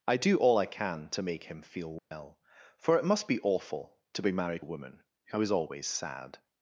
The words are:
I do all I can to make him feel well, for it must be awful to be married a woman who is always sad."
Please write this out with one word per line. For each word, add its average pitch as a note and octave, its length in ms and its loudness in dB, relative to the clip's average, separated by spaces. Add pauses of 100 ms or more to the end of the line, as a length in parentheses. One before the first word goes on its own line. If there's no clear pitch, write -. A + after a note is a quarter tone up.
I B2 100 4
do F#3+ 200 4
all B2 200 8
I G2 80 4
can E2+ 440 -6
to - 120 -4
make F2 220 -4
him E2 180 -14
feel D#2+ 320 -10
well, D#2 460 -14 (380)
for D#3+ 200 4
it C#3 80 0
must G#3 220 0
be B2 140 2
awful E2+ 560 -2 (160)
to - 80 -6
be G2 100 2
married F2 320 -2
a D2 100 -12
woman C#2+ 340 -12 (260)
who G#2+ 120 -2
is G#2 100 0
always D2 360 -2
sad." C2 520 -10 (240)